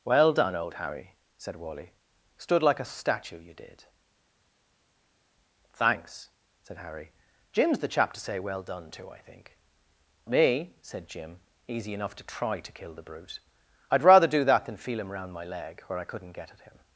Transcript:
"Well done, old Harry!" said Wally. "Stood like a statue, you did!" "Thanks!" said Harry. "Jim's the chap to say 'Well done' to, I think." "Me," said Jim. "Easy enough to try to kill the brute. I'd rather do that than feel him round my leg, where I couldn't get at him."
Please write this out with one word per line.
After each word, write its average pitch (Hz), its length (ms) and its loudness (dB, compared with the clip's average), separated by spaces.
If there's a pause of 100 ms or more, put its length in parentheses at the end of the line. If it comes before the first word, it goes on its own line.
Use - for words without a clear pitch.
"Well 147 300 6
done, 92 220 2
old 85 200 -4
Harry!" 73 400 -10 (220)
said 92 180 -10
Wally. 82 360 -12 (480)
"Stood 170 240 0
like 143 160 4
a 127 60 -6
statue, - 540 -4
you 85 140 -20
did!" - 300 -20 (1900)
"Thanks!" - 580 -2 (340)
said 87 140 -14
Harry. 80 340 -12 (400)
"Jim's 294 260 2
the 143 100 -4
chap - 260 2
to - 60 -14
say 101 200 -6
'Well 95 240 -6
done' 90 280 -10
to, 98 180 -14
I - 100 -18
think." - 360 -20 (720)
"Me," 147 520 2
said 90 280 -12
Jim. 85 320 -12 (260)
"Easy 110 260 -6
enough 101 220 -6
to - 80 -18
try 107 380 -4
to - 100 -16
kill 85 240 -14
the 80 80 -14
brute. 80 360 -16 (520)
I'd 139 120 4
rather 180 240 12
do 143 180 2
that 123 200 4
than 107 120 -10
feel 117 220 -6
him 98 120 -8
round 95 220 -8
my 85 120 -8
leg, 85 360 -10
where 90 180 -4
I 87 60 -6
couldn't 92 280 -12
get 82 180 -12
at - 100 -20
him." - 180 -20 (160)